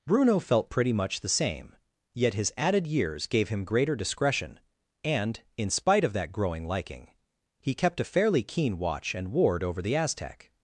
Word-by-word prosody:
Bruno 225 - +5
felt 120 -8 +1
pretty 125 -1 +2
much 95 -3 -1
the - - -7
same, - - 0 0.4
yet 120 -2 +2
his 100 -3 0
added 185 +2 +2
years 80 - -1
gave 110 -3 +1
him 100 -3 -4
greater 130 +9 +2
discretion, 140 -3 -1 0.4
and, 115 -8 -1 0.2
in 110 -4 -2
spite 195 - +4
of - - +1
that 105 - -3
growing 85 -7 -3
liking, 85 -8 -6 0.5
he 135 - -3
kept 180 -1 0
a - - 0
fairly 195 +5 +3
keen 135 - -2
watch 85 -4 -3
and 95 0 -7
ward 90 0 +3
over 90 -2 -3
the 110 +7 -1
Aztec. 155 -2 -3
115 Hz, 180 wpm, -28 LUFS, 95-155 Hz, 0.5 s, Bruno